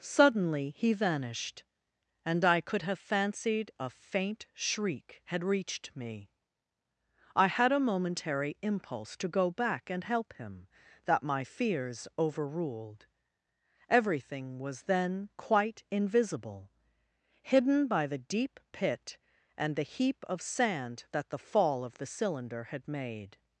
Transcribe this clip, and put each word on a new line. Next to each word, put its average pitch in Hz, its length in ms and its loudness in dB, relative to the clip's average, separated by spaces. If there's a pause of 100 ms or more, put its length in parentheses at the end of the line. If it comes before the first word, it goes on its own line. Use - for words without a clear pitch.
Suddenly 175 720 4
he 226 180 2
vanished, 151 680 -2 (640)
and 165 180 2
I 175 160 6
could 190 220 -2
have 180 160 -4
fancied 208 720 -2 (100)
a 131 80 -4
faint 196 640 -4
shriek - 760 -4
had 170 180 -2
reached 196 520 -2
me. 113 320 -8 (1080)
I 190 100 8
had 240 260 4
a 285 80 4
momentary 175 840 0
impulse 180 540 -4
to 190 100 -4
go 180 240 2
back 208 400 -2
and 180 120 -4
help 226 340 -2
him 95 300 -12 (380)
that 165 160 4
my 135 220 -2
fears 131 640 -4 (100)
overruled. 147 880 -4 (840)
Everything 143 680 2
was 135 260 -8
then 185 540 0
quite 220 540 2
invisible, 190 800 0 (720)
hidden 269 420 4
by 175 220 2
the 139 100 -4
deep 220 420 -4 (120)
pit - 480 -4 (360)
and 151 200 -2
the 151 80 0
heap - 440 -2
of 180 140 -6
sand 139 680 -2
that 147 180 -4
the 143 100 -6
fall 147 440 2
of 120 160 -10
the 135 80 -6
cylinder 123 560 -4 (100)
had 135 140 -10
made. 120 500 -8 (240)